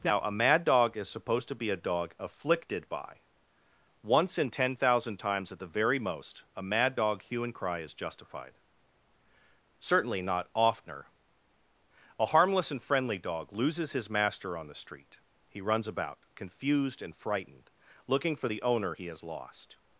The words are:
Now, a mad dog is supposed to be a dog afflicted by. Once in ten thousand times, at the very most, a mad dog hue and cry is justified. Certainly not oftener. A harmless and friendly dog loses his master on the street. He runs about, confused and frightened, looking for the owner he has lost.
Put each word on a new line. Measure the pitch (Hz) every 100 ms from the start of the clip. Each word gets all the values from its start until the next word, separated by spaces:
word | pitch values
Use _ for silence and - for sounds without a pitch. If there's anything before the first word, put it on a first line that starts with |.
Now, | 175 104
a | 104
mad | 104 123 160
dog | 165 127 117 107
is | 98
supposed | 113 - 117 -
to |
be | 120 113
a | 95
dog | 95 87 85 -
afflicted | 98 - 143 170 - 92 -
by. | 71 - - _ _ _ _ _ _ _ _
Once | 107 131 180 -
in | 135
ten | - 127
thousand | 127 131 123 113 101
times, | 104 98 95
at | 92
the | 90
very | 104 110 135
most, | 101 78 - - -
a | -
mad | 95 110 127
dog | 123 107 101
hue | - 120
and | 120
cry | - 92 85
is | 78
justified. | - 85 - 76 73 65 _ _ _ _ _ _ _ _ _ _ _ _ _
Certainly | - 180 120 98
not | 92 90 90
oftener. | 110 113 107 - 69 - _ _ _ _ _ _ _ _ _ - -
A | 110
harmless | 156 190 190 -
and | 135
friendly | - 135 127 98
dog | 92 82 76
loses | 101 139 160 156
his | 131 104
master | 107 104 - 95
on | 87 76
the |
street. | 73 - 71 _ - _ _ _
He | 104
runs | 98 110 107
about, | 92 78 - _
confused | - 92 - 135 147 139 -
and | 90
frightened, | - 110 104 92 67 _ _ - - -
looking | 135 170 151
for | 123
the | 107
owner | 123 120 95
he | 80 87
has | 80
lost. | 82 76 65 - - - _